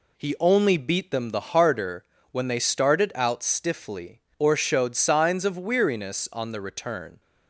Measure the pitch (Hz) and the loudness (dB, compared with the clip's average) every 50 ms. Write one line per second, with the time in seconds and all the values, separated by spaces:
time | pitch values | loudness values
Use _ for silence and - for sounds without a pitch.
0 | _ _ _ _ - 147 143 - 165 175 196 202 208 202 185 156 123 123 175 185 | _ _ _ _ -6 -6 -2 2 4 6 6 6 6 4 4 2 2 0 0 0
1 | 190 _ - 131 120 113 107 104 - - - 165 170 165 131 110 101 90 87 90 | 0 _ -4 -2 -2 -2 -4 -4 -4 2 4 4 6 6 4 0 -4 -6 -8 -10
2 | _ _ _ _ _ _ - 127 127 127 120 120 - - - - 131 139 151 165 | _ _ _ _ _ _ -6 -4 -2 -2 -2 -2 -2 -4 0 2 4 4 4 4
3 | 208 190 - 127 127 120 120 - - - - - - 170 165 - - - 104 92 | 2 -2 0 -2 0 0 -2 -2 -4 -6 -6 -2 -4 -4 -6 -6 -10 -10 -10 -10
4 | 87 87 - _ _ _ _ _ 147 151 151 143 - - 156 135 127 123 120 - | -10 -14 -16 _ _ _ _ _ 2 2 2 2 0 0 0 0 0 0 -2 -2
5 | - - 151 151 160 170 185 185 170 202 180 180 180 208 247 254 220 156 120 107 | 0 2 2 4 4 2 0 0 -2 -4 -4 -4 -6 -4 0 0 0 0 0 -4
6 | 101 95 98 - - - - 113 113 113 113 107 98 95 _ - - 123 113 92 | -6 -8 -8 -8 -10 -8 -8 -8 -8 -6 -8 -8 -8 -10 _ -10 -8 -8 -8 -8
7 | 82 82 85 _ _ _ _ _ _ | -10 -12 -18 _ _ _ _ _ _